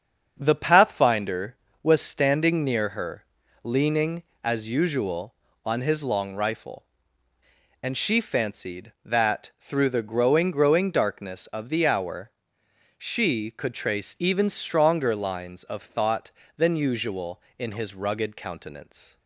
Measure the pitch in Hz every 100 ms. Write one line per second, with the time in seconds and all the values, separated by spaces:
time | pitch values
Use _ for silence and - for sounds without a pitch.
0 | _ _ _ - 139 143 - 175 214 -
1 | 127 110 98 90 101 _ _ _ 160 160
2 | - - 139 147 165 170 143 117 104 107
3 | 87 - _ _ _ _ 117 131 151 151
4 | 156 170 _ _ 120 117 110 127 170 143
5 | 98 85 104 _ _ _ 110 117 135 156
6 | 139 101 98 98 107 113 - - _ _
7 | _ _ _ _ _ _ _ _ 131 131
8 | - 226 - 127 110 - 95 90 90 _
9 | - 117 110 - - _ - 143 135 120
10 | 107 113 123 151 185 143 143 165 196 156
11 | 104 - 98 95 - 110 117 160 156 110
12 | 90 87 101 _ _ _ _ _ _ _
13 | - - 214 113 107 - 127 - 117 104
14 | - - 180 185 208 - - 165 156 170
15 | 131 107 98 92 90 90 - 107 - -
16 | 107 110 - _ - - 165 160 143 117
17 | 110 95 87 90 _ - 117 107 104 98
18 | 101 107 107 104 98 82 - 73 - -
19 | - _